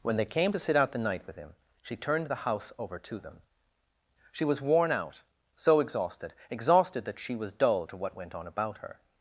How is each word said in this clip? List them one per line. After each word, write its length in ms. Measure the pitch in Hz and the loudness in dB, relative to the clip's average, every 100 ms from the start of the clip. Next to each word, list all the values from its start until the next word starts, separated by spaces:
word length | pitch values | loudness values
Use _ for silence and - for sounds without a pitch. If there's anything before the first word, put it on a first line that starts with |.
When 160 | - 110 | 0 0
they 80 | |
came 260 | 107 156 190 | 0 0 0
to 80 | 202 | 0
sit 180 | - 147 | 2 2
out 160 | 135 | 2
the 60 | 120 | 0
night 280 | 110 92 - | -2 -4 -8
with 80 | |
him, 200 | 90 76 - _ _ | -14 -16 -18 _ _
she 140 | - 110 | -12 -8
turned 320 | - 156 156 | -2 -2 -2
the 180 | 135 | -4
house 260 | 123 107 - - | -2 -4 -6 -12
over 220 | 107 87 | -10 -10
to 200 | - 107 | -10 -10
them. 220 | 78 - _ _ _ _ _ _ _ _ _ | -10 -18 _ _ _ _ _ _ _ _ _
She 140 | - | -4
was 160 | 151 131 | 0 0
worn 300 | 135 160 165 | 4 4 4
out; 320 | 123 80 - _ _ _ | 0 -4 -12 _ _ _
so 240 | - - 156 | 2 6 6
exhausted 560 | 139 113 90 - 82 _ - | 4 -2 -4 -6 -14 _ -12
exhausted 540 | 117 113 180 180 123 | -2 6 6 6 -4
that 120 | 104 101 | -6 -10
she 180 | - | -6
was 160 | 120 104 | -6 -6
dull 360 | - 127 101 82 | 2 4 4 -2
to 100 | 92 | -6
what 160 | 95 | -6
went 220 | 92 87 | -6 -10
on 120 | 87 85 | -10 -8
about 300 | 107 110 101 | -4 -6 -6
her. 220 | - - _ _ | -14 -16 _ _